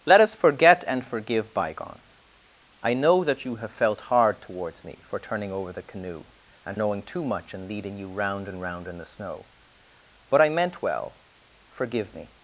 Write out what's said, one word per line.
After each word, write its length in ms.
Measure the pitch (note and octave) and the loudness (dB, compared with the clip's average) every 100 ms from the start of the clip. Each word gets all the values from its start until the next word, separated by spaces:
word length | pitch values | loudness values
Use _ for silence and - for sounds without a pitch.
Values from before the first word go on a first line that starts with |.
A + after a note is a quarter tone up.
Let 180 | - G3 | 8 8
us 120 | G#3+ | 8
forget 500 | - E3 C#3+ E3 F3 - | 6 4 8 6 6 2
and 180 | C3 | -4
forgive 480 | B2 A2+ G#2+ A2+ G#2 | -4 -8 -2 -2 0
bygones. 680 | G2+ E2 D#2+ - - - - - _ _ _ _ _ | -4 -4 -8 -14 -14 -20 -20 -20 _ _ _ _ _
I 140 | A#2 | -2
know 280 | B2+ D3+ F#3 | 2 4 4
that 220 | D#3 C3 | 2 -2
you 80 | C3 | -4
have 160 | A2+ A2 | -8 -10
felt 380 | - A2+ G#2+ - | 0 0 0 0
hard 320 | B2 A2 G2 | 4 4 0
towards 420 | - F2+ E2+ - | -10 -8 -8 -10
me 140 | - - - | -16 -16 -10
for 120 | G2+ | -10
turning 320 | - A2 G2+ | -6 -6 -6
over 200 | F#2+ F2+ | -6 -8
the 120 | F#2+ | -10
canoe, 400 | - G2+ F#2 E2 - _ _ - | -12 -12 -10 -12 -16 _ _ -16
and 100 | - | -10
knowing 300 | G2+ G#2+ G2+ | -4 -2 -2
too 200 | - F3+ | -6 -6
much 300 | C#3+ G2+ - | -4 -6 -8
and 140 | G2 F#2+ | -14 -10
leading 280 | G#2+ G2 | -8 -8
you 140 | G2+ F#2+ | -10 -10
round 380 | F#2+ G2+ G2 G2 | -4 -4 -4 -8
and 120 | F#2 | -8
round 280 | F2+ F2 F2+ | -8 -8 -12
in 100 | F2 | -14
the 80 | |
snow, 400 | E2 - G2 D2+ - _ _ _ _ _ _ _ _ | -14 -12 -12 -12 -16 _ _ _ _ _ _ _ _
but 100 | C#3 | 4
I 80 | D#3 | 4
meant 320 | D#3+ F3+ - | 2 -2 -2
well; 360 | F#2+ B1+ G#1 - _ _ _ _ _ | -4 -4 -8 -16 _ _ _ _ _
forgive 460 | - B2 A2+ G2 | -8 -4 -4 -4
me. 160 | D#2+ D#2+ _ | -12 -18 _